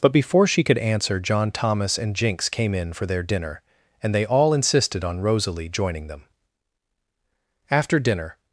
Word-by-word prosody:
But 140 - +6
before 170 +7 +5
she 170 -2 +3
could 140 -5 +3
answer 105 -4 -1
John 105 +3 -1
Thomas 105 -4 -1
and 105 -4 -5
Jinx 110 -4 0
came 110 -4 -2
in 85 -3 -5
for 85 - -7
their 90 -2 -3
dinner, 85 -6 -5 0.4
and 110 -1 -3
they 105 0 +2
all 140 +7 +4
insisted 135 -8 +2
on 90 0 -5
Rosalie 95 -6 -1
joining 85 -4 -4
them. 75 -2 -15 1.5
After 150 +3 +2
dinner 100 - -3
105 Hz, 170 wpm, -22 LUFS, 90-120 Hz, 1.5 s, But